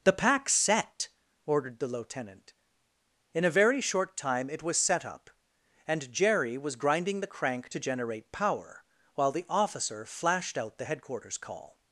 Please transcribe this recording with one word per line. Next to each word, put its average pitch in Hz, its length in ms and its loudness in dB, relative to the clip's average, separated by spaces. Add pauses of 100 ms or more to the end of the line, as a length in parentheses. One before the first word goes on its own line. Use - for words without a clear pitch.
"The 190 100 8
pack 269 360 2
set!" - 600 2 (360)
ordered 131 340 0
the 143 80 -2
lieutenant. 113 640 -10 (800)
In 165 120 2
a 175 60 4
very 220 300 4
short - 360 -2
time 131 320 -2
it 156 140 -8
was 160 140 -2
set - 280 2
up, 92 240 -12 (580)
and 151 240 -2
Jerry 147 460 2
was 139 180 -4
grinding 170 440 0
the 196 80 -4
crank 127 440 -2
to 156 120 -6
generate 120 520 -4
power 143 520 -2 (300)
while 139 180 2
the 170 160 -4
officer 147 560 0
flashed 170 540 -2
out 113 200 -6
the 127 60 -6
headquarters 127 560 -6
call. - 420 -12 (120)